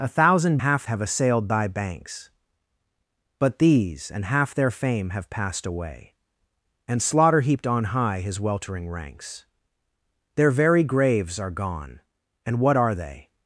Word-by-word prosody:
A - - -1
thousand 165 +3 +4
half 140 -1 0
have 115 -2 -5
assailed 115 0 0
thy 110 0 0
banks, 95 -4 -9 1.1
But 135 -3 +1
these 110 - +2
and 105 -1 -7
half 140 +5 0
their 135 -3 +1
fame 110 -4 -3
have 95 -2 -8
passed 100 -6 -6
away, 85 -7 -10 0.7
And 120 -1 -2
Slaughter 160 +3 +5
heaped 140 -1 -1
on 120 -4 -1
high 115 -6 -1
his 100 +1 -6
weltering 100 -4 -5
ranks: 80 -5 -12 0.9
Their 150 -1 +5
very 165 +5 +4
graves 125 - 0
are 95 -1 -6
gone, 85 -9 -8 0.5
and 120 +1 -2
what 140 +2 +4
are 120 -3 +2
they? 80 -8 -12
115 Hz, 145 wpm, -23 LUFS, 95-135 Hz, 1.1 s, Slaughter